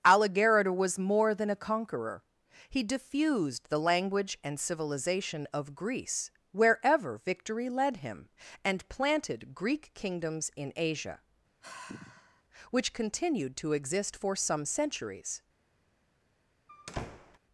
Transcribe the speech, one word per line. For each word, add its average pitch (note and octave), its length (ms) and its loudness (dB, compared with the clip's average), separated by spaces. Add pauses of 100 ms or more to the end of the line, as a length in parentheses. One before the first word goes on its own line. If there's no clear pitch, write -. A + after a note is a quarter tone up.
Alligator G3+ 680 6
was F#3 240 0
more G#3 380 2
than G#3 140 -2
a G3+ 60 0
conqueror. D3 680 -6 (460)
He C4 140 0
diffused B3 840 0
the D3+ 100 2
language F#3+ 640 2
and C#3+ 160 -4
civilization D#3 960 -2
of C#3+ 220 -6
Greece - 560 -6 (200)
wherever A3 680 4
victory A3 520 -4
led B3+ 280 0
him, G#2+ 320 -10 (340)
and F#3+ 260 -2
planted G3 680 -2
Greek C4 380 -4
kingdoms E3 640 -4
in C#3+ 200 -8
Asia, D#3 460 -4 (1500)
which B3 220 0
continued G#3+ 640 -2
to D3+ 160 -2
exist D3 440 -2
for G3 180 -2
some D3+ 300 -2
centuries. B2+ 800 -4 (2000)